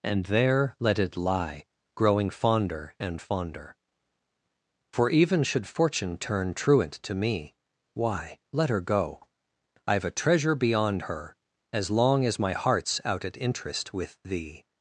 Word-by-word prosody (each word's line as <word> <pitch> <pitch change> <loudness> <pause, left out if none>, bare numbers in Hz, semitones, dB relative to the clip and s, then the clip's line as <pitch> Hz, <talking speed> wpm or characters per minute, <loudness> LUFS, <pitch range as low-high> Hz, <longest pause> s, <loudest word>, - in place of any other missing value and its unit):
And 100 -3 -1
there 130 +6 +3
let 110 -4 +2
it 95 -3 0
lie, 90 -5 -2 0.3
growing 105 -2 +3
fonder 95 -9 0
and, 85 -4 -6
fonder 90 -5 -6 1.2
For, 120 0 +3
even 165 0 +5
should 105 - -1
Fortune 100 - 0
turn 95 -2 -2
truant 140 +6 +4
to 105 - -5
me, 100 -6 -2 0.4
Why, 115 -4 -3
let 160 -1 +2
her 105 -5 +1
go 90 -6 -2 0.6
I've - - +1
a - - -2
treasure 155 -1 +3
beyond 110 -6 +1
her, - - -8 0.4
As 100 - -1
long 125 +4 +4
as 110 - 0
my 95 -4 0
heart's - - +1
out - - -2
at - - -8
interest 125 0 -4
With - - -7
thee! 85 -5 -8
105 Hz, 145 wpm, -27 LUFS, 95-125 Hz, 1.2 s, even